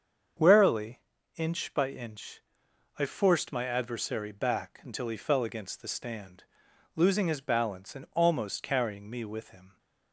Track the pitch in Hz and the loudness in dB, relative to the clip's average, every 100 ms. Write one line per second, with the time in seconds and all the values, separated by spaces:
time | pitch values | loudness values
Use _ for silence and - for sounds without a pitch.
0 | _ _ _ - 160 214 190 110 107 127 | _ _ _ 4 8 10 8 2 -6 -12
1 | _ _ _ - 160 170 - - 135 131 | _ _ _ -6 -4 -4 -4 -2 -2 -4
2 | 117 107 - - _ _ _ _ _ - | -10 -12 -16 -18 _ _ _ _ _ -6
3 | 143 - 196 170 - 127 123 123 117 113 | -6 2 4 4 0 -6 -2 -2 -2 -6
4 | - 120 104 101 127 110 90 - 143 113 | -4 -4 -4 -2 0 0 -4 -16 -12 -8
5 | 120 110 - 139 113 110 95 - 110 - | -6 -6 0 0 0 -6 -10 -12 -10 -8
6 | 123 110 95 90 _ _ _ _ _ - | -8 -10 -12 -20 _ _ _ _ _ 0
7 | 185 190 175 147 - 117 113 92 98 135 | 2 2 0 -2 0 0 0 -4 -12 -14
8 | 131 - 170 151 104 - - 135 117 101 | -8 2 2 2 -4 -6 -2 0 0 -4
9 | 101 120 110 110 - 95 92 98 _ _ | -8 -8 -6 -8 -10 -20 -20 _ _ _
10 | _ | _